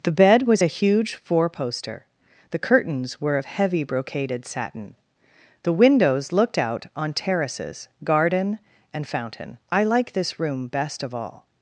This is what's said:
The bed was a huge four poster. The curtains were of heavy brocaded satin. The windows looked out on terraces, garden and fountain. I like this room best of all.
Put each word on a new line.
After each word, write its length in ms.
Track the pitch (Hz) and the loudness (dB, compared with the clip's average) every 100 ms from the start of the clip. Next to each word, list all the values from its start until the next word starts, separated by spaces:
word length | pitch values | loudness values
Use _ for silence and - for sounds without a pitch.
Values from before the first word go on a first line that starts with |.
The 80 | - | 0
bed 360 | 160 190 233 254 | 6 6 6 4
was 160 | 220 | 4
a 60 | 170 | 2
huge 480 | - 202 208 220 | 2 2 2 0
four 340 | - _ 165 165 | -8 _ 0 0
poster. 560 | - 127 120 - 101 _ _ _ _ _ | -2 -6 -6 -10 -12 _ _ _ _ _
The 80 | 160 | -8
curtains 600 | - 247 - 135 127 - | 2 2 2 -4 -6 -4
were 180 | 147 143 | -2 -2
of 100 | 135 | -4
heavy 380 | - 196 175 | -2 0 0
brocaded 600 | 139 131 131 147 135 123 - | -2 -4 -4 -6 -4 -6 -6
satin. 480 | 131 107 117 104 - _ _ _ _ _ _ | -8 -8 -10 -14 -18 _ _ _ _ _ _
The 80 | 175 | -2
windows 600 | 165 247 277 160 131 139 | 6 6 6 4 2 0
looked 260 | 180 233 - | 0 2 0
out 280 | 117 113 - - | -2 -4 -8 -6
on 180 | 151 | -6
terraces, 760 | 147 - 180 139 - 73 - - _ | -4 -2 -2 -2 -6 -10 -10 -18 _
garden 560 | 156 156 165 185 196 214 _ _ _ | 0 2 2 0 -2 -6 _ _ _
and 140 | 151 143 | -10 -6
fountain. 500 | 135 117 - 73 123 _ | -6 -6 -12 -14 -16 _
I 120 | 185 | -2
like 300 | 214 240 240 | 2 0 0
this 260 | 190 175 - | -4 -4 -4
room 280 | 160 131 123 | -4 -4 -4
best 340 | 139 147 - | -4 -4 -6
of 140 | 131 120 | -8 -8
all. 320 | 110 - _ _ | -8 -12 _ _